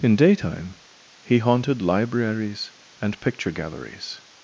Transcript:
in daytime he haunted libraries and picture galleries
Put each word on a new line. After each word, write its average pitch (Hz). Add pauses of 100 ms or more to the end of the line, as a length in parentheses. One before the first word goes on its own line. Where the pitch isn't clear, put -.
in 113
daytime 92 (440)
he 123
haunted 123
libraries 110 (300)
and 104
picture -
galleries 78 (220)